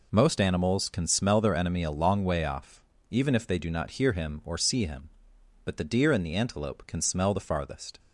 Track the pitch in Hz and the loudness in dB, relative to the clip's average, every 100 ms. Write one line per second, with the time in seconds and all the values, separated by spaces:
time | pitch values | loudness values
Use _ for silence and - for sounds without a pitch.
0 | _ 101 143 - 98 90 90 95 - - | _ 4 4 4 2 4 2 0 -2 -4
1 | 80 - 98 107 107 82 90 90 82 73 | -2 0 4 4 4 2 0 0 -2 0
2 | 85 101 92 87 76 67 - - _ _ | 2 2 2 0 -2 -4 -10 -20 _ _
3 | _ 110 139 131 - 90 82 82 - - | _ -2 2 0 0 -2 0 -4 -4 0
4 | 131 90 78 76 80 85 - 131 90 67 | 0 0 -4 -6 -8 -4 -2 0 -4 -6
5 | 71 - - - - _ - - 82 117 | -14 -20 -20 -20 -20 _ -10 -6 -2 2
6 | 151 120 82 85 120 - 71 - - 82 | 2 2 0 -2 -4 -4 -8 -8 -10 -6
7 | - 92 95 95 - 78 67 - - - | -4 0 0 0 -2 -4 -4 -12 -16 -18
8 | _ | _